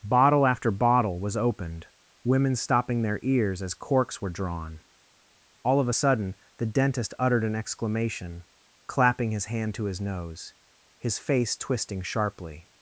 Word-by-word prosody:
Bottle 135 +5 +6
after 120 -2 +2
bottle 110 -3 +3
was 100 +3 -3
opened, 95 -8 -3 0.4
women 130 +1 +3
stopping 120 -1 +1
their 105 -2 -1
ears 110 -8 +1
as 95 -2 -4
corks 130 +2 0
were 100 - -4
drawn. 85 -3 -7 0.8
All 130 +3 +4
of 135 - +1
a 120 - +1
sudden 115 -7 +2 0.2
the 115 - -2
dentist 130 0 0
uttered 125 -3 +3
an 110 0 -1
exclamation, 110 -6 -4 0.4
clapping 125 -2 +3
his 105 -1 -2
hand 110 -1 -3
to 110 - -5
his 95 -2 -4
nose, 90 -5 -7 0.4
his 120 -3 -2
face 125 -6 +1
twisting 110 -7 -3
sharply. 90 -5 -5
110 Hz, 150 wpm, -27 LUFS, 95-125 Hz, 0.8 s, Bottle